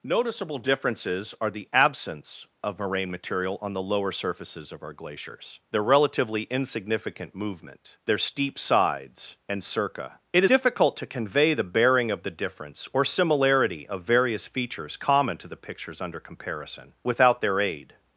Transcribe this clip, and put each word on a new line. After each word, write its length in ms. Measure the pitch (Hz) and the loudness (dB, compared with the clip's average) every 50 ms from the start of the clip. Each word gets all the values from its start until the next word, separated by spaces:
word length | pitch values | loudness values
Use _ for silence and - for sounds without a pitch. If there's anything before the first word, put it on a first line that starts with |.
| - | -2
Noticeable 540 | 131 165 220 247 240 208 - 190 156 151 | 0 0 0 0 -2 -4 -6 -8 -8 -8
differences 760 | 127 104 131 135 - - 131 110 - - 98 90 92 107 - - _ | -2 2 2 2 2 2 -4 -2 -2 -4 -4 -2 -4 -4 -8 -6 _
are 120 | 110 107 | -4 -4
the 180 | 98 110 95 _ | -4 -6 -10 _
absence 760 | - 127 139 151 135 - - 98 80 76 - - - - - _ _ _ - | 4 4 4 4 2 -2 -8 -8 -10 -10 -12 -16 -18 -18 -20 _ _ _ -6
of 160 | 104 95 90 | -6 -6 -4
moraine 320 | 104 95 95 95 95 92 | -4 -2 -2 -2 -2 -4
material 480 | 90 87 - - 101 92 92 92 98 - | -6 -8 -6 -4 -4 -2 -2 -4 -4 -6
on 120 | 104 101 98 | -8 -6 -6
the 100 | 95 95 | -6 -2
lower 280 | 95 104 101 98 95 | 0 0 0 0 -2
surfaces 600 | 87 - - 92 85 - 92 - - 82 76 - | -4 -4 -4 -4 -4 -6 -10 -14 -12 -14 -14 -14
of 100 | 87 71 | -14 -14
our 120 | 78 76 76 | -14 -14 -14
glaciers, 680 | - 82 76 73 71 - - - _ - - - - _ _ | -12 -14 -12 -12 -12 -14 -14 -16 _ -18 -18 -20 -20 _ _
their 120 | 110 107 104 | 0 0 4
relatively 600 | 113 135 143 151 139 - - 127 110 110 110 110 | 6 6 6 6 4 2 0 0 0 0 -4 -2
insignificant 920 | _ 127 135 135 - - 117 95 107 110 107 - 104 92 - 87 76 - | _ -2 -4 -2 -4 -6 -8 -2 -2 -2 -2 -2 -8 -10 -8 -12 -12 -8
movement, 640 | 92 104 107 95 85 - - - - _ - - _ _ | -6 -6 -6 -6 -8 -14 -18 -20 -20 _ -20 -20 _ _
their 100 | - 107 | 0 0
steep 400 | 101 - - _ 143 139 139 - | 0 0 -4 _ -4 -4 -4 -4
sides, 760 | - - - 127 107 92 82 73 69 67 62 _ - - - - _ _ | -6 0 4 4 4 6 4 0 -4 -8 -16 _ -20 -20 -20 -20 _ _
and 160 | - 101 101 90 | -6 -6 -6 -6
circa... 500 | - - 110 104 98 _ - 69 64 - _ _ _ - | -4 -4 -2 -2 -4 _ -10 -12 -12 -14 _ _ _ 2
It 120 | 175 190 | 4 6
difficult 540 | 185 254 254 - 247 - - 175 139 - | 6 4 6 4 0 2 4 2 2 2
to 80 | - - | -2 -12
convey 480 | - - 131 113 101 98 139 151 165 | -8 -6 -6 -6 0 2 4 4 4
the 100 | 156 120 | 2 0
bearing 480 | 101 90 87 113 117 127 131 127 120 113 | -2 0 2 4 6 6 6 4 2 0
of 140 | 104 90 90 | -2 -4 -4
the 80 | 98 | -10
difference 560 | 85 - 98 92 - - 78 73 76 - - - | -6 -4 -6 -6 -6 -10 -14 -14 -12 -14 -16 -2
or 120 | - 127 139 | 0 0 0
similarity 840 | - - - 180 165 151 139 135 135 139 135 123 107 131 117 - - | 2 2 2 2 2 4 4 4 4 4 4 2 2 0 -6 -8 -8
of 140 | 101 95 | -8 -8
various 460 | 87 101 117 123 127 123 110 101 - - | 0 4 4 4 4 2 -2 -4 -6 -6
features 480 | - 131 123 120 - - 78 73 - | -6 -6 -6 -4 -6 -10 -10 -10 -10
common 420 | - - - 139 139 139 113 85 76 | -4 2 4 4 4 4 2 -2 -6
to 80 | - | -10
the 100 | 87 82 | -14 -14
pictures 460 | - - - 90 - - - 80 - | -14 -12 -14 -12 -12 -12 -14 -8 -8
under 160 | 95 87 82 80 | -8 -8 -8 -10
comparison 760 | _ - 85 _ - 90 82 76 78 - - - 64 67 _ _ _ | _ -14 -16 _ -8 -8 -8 -8 -8 -12 -14 -16 -18 -20 _ _ _
without 360 | 123 120 - 131 127 120 - | -4 4 6 6 6 6 4
their 200 | - 104 95 98 | 0 0 2 2
aid. 340 | 101 95 82 73 76 _ - _ _ _ _ | 2 0 -2 -6 -12 _ -20 _ _ _ _